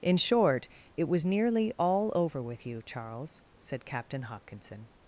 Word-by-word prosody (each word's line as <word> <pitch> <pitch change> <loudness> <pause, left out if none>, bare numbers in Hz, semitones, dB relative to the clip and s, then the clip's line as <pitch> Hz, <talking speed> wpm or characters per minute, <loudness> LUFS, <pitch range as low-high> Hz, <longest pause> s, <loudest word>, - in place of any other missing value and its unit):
"In 180 +1 +4
short, 190 - +5 0.3
it 165 +1 +1
was 175 0 +2
nearly 220 +4 +2
all 190 +5 +3
'over' 165 -6 +1
with 120 0 -9
you, 115 -2 -8
Charles," 115 +5 -10
said 135 -3 -6
Captain 135 0 -7
Hopkinson. 110 -1 -13
140 Hz, 155 wpm, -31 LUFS, 120-180 Hz, 0.3 s, short